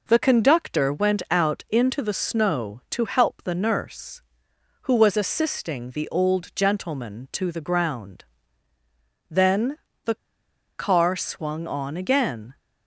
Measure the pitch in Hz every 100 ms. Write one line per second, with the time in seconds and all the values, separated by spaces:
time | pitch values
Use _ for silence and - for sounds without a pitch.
0 | _ 233 - 240 220 339 - 156 139 147
1 | 208 208 - 175 156 147 - 233 254 269
2 | 208 196 - 226 208 139 107 110 _ -
3 | 233 - 233 - - 175 214 170 - -
4 | - - _ _ _ _ _ _ - 240
5 | 220 214 208 - 214 - - 135 123 151
6 | 151 175 185 185 175 - 196 202 - 143
7 | 117 104 127 - 185 160 151 175 170 123
8 | 98 - - _ _ _ _ _ _ _
9 | _ _ _ 160 185 196 240 294 _ _
10 | - 214 _ _ _ _ _ - - 180
11 | 170 185 - - 151 156 165 139 139 165
12 | 185 277 214 117 110 - _ _